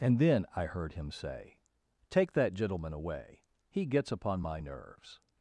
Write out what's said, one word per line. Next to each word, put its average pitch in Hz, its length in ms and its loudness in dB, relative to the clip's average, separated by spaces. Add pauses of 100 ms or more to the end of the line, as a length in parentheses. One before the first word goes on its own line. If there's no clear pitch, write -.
And 120 140 6
then 135 380 4
I 90 100 0
heard 80 280 -6
him 73 180 -6
say: 64 480 -10 (500)
"Take 185 240 2
that 113 220 2
gentleman 92 360 -2
away; 76 520 -8 (260)
he 196 160 -2
gets 139 260 0
upon 98 300 -2
my 80 220 -4
nerves." - 600 -14 (200)